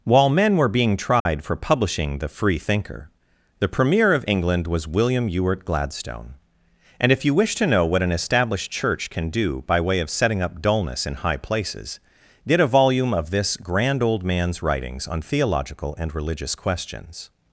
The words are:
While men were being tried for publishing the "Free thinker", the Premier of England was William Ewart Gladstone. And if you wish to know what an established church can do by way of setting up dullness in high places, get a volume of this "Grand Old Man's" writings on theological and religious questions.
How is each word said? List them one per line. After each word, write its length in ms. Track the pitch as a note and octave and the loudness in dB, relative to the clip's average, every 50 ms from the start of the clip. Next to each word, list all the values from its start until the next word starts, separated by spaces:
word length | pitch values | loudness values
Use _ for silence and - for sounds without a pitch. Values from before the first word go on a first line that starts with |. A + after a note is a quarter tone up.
| _ | _
While 260 | A2 A#2 C3+ C#3 C3+ | 6 6 6 6 6
men 280 | C#3 F3 G#3 G#3+ G3+ | 4 4 4 4 4
were 120 | E3+ C#3+ A#2 | 4 2 2
being 280 | G2 B2 A#2+ A2 G2+ | 2 2 2 2 2
tried 460 | F#2+ - - B2+ A#2+ - F2 D#2+ D2 D2 | 0 0 2 0 2 2 0 -2 -2 -2
for 120 | - E2+ | -6 -6
publishing 600 | - - - D#3 C3 A2 F2+ - - D#2+ C#2+ C#2 | -6 0 0 2 2 2 -2 0 -2 -2 -2 -2
the 120 | C#2 D2+ D2+ | -4 -6 -8
"Free 280 | - - A2 G2+ F2 | -6 0 0 0 0
thinker", 540 | D2 - - G#2 G#2 - - - A1 D2 - _ _ _ _ _ _ _ _ _ _ | 0 0 0 -2 -2 -2 -6 -12 -14 -14 -18 _ _ _ _ _ _ _ _ _ _
the 80 | - | -4
Premier 480 | F#2 - - C3 C3+ F3 A3 A3+ G3+ F3 | -2 2 2 2 4 4 4 4 4 2
of 100 | C3+ - | 2 2
England 400 | - G#2 F#2 E2+ F2 F2+ F2 E2 | 0 0 2 2 2 2 0 0
was 220 | E2 E2+ E2 D#2 | 0 -2 -2 -2
William 400 | D#2+ D2+ G2+ A#2 B2 B2+ B2+ A#2+ | -2 0 2 2 2 2 0 -2
Ewart 380 | G#2+ E2+ F#2 F#2 F#2 F#2+ F#2 - | 0 0 0 0 0 -2 -2 -4
Gladstone. 720 | - E2+ D2 C#2+ C#2 - - - C2 A#1 A1+ A1+ A#1+ B1 - _ _ _ _ _ _ _ _ _ _ _ _ | -4 -2 -2 -2 -4 -6 -10 -12 -12 -12 -12 -14 -16 -18 -20 _ _ _ _ _ _ _ _ _ _ _ _
And 100 | - B2 | 2 2
if 140 | C3+ C3 - | 2 2 2
you 100 | C#3+ C#3 | 0 2
wish 220 | E3+ A3+ - - | 2 2 0 0
to 100 | - A3 | 0 2
know 180 | E3+ A#2 F#2 E2+ | 4 4 4 4
what 160 | E2 F2 F#2 | 4 2 2
an 120 | F2+ F2+ E2+ | 2 0 0
established 580 | D#2+ - - B2+ B2 B2 A2+ G2+ F#2+ - - | -2 -2 0 0 0 2 0 -2 -4 -4 -8
church 380 | - - - B2 F2 - - - | -6 -4 -2 -2 -2 -2 -6 -8
can 200 | - - E2 E2 | -6 -6 -6 -2
do 360 | D#2+ A#2+ A2 E2+ C2+ C2 C2+ | -2 0 0 0 -2 -4 -2
by 140 | - F2+ F2 | 0 0 2
way 180 | E2+ F#2 F#2+ F#2 | 2 2 0 0
of 100 | D#2+ - | -2 -4
setting 320 | - - B2+ A#2 A2 F#2+ | -2 0 0 0 2 0
up 200 | F2+ E2+ F2+ E2+ | -2 -4 -4 -2
dullness 440 | E2 G#2 G#2+ A2 F#2+ C#2 B1+ - - | 0 0 0 2 0 -4 -4 -6 -6
in 100 | - C#2+ | -6 -6
high 200 | - - F2 D#2 | -4 -2 -4 -4
places, 640 | - - - A2 A2 G2 - - G#1 G#1 - - - _ _ _ _ _ _ _ _ _ | -4 -4 -4 -4 -4 -4 -6 -10 -12 -12 -14 -16 -16 _ _ _ _ _ _ _ _ _
get 140 | A2+ D3+ E3+ | 0 2 4
a 60 | E3 | 4
volume 460 | A#2+ A#2 C3+ C3+ C3+ C3 B2+ B2+ B2+ A2+ | 6 6 6 6 6 4 2 0 0 0
of 180 | - D#2 D#2 | 0 -2 0
this 260 | F#2 G2+ G2+ - - | -2 -2 0 -2 -6
"Grand 440 | - - F2+ F2 G2 A#2 C3+ C#3 C3 | -8 -6 -2 0 0 2 2 0 0
Old 220 | A#2+ A2+ A2+ G2+ F2 | 0 0 0 0 0
Man's" 400 | F#2 F2+ F2+ F2 F2 F2 - F2 | 0 0 0 0 0 -2 -2 -2
writings 420 | D#2 C#2+ C2 B1+ B1 B1 C2 - | -2 -2 -2 -4 -8 -10 -10 -8
on 160 | - E2 E2 | -6 -6 -6
theological 760 | D2+ - C#3+ C#3+ C#3 A2 E2+ C#2 C2+ - D#2 - - D2 D2 - | -4 -2 -2 0 0 0 0 -2 -2 -4 -8 -8 -8 -8 -6 -4
and 160 | E2 D#2 D2 | -6 -4 -4
religious 400 | D#2+ D2+ D#2+ E2 - - C#2 - | -4 -4 -4 -4 -4 -6 -8 -8
questions. 760 | - - G2+ F2+ E2 - - - G#1+ - E2 E2+ - - - _ _ _ _ | -4 -4 -4 -4 -4 -6 -12 -12 -14 -14 -16 -18 -18 -18 -20 _ _ _ _